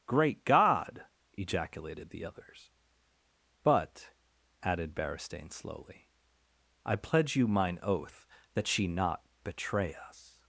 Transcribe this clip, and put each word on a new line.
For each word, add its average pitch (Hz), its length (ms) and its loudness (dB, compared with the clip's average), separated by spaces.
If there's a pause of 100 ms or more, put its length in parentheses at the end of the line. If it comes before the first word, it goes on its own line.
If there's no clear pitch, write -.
"Great 147 400 2
God!" 160 600 4 (280)
ejaculated 80 760 -6
the - 160 -10
others. - 460 -16 (920)
"But," 117 480 2 (500)
added 82 320 -2
Beresteyn 78 580 -8
slowly, - 580 -14 (760)
"I 104 120 0
pledge 156 400 0
you 127 120 4
mine 95 340 2
oath 92 440 -2 (280)
that - 140 -2
she 98 200 0
not 87 360 0 (200)
betray - 500 -4
us." - 360 -20 (180)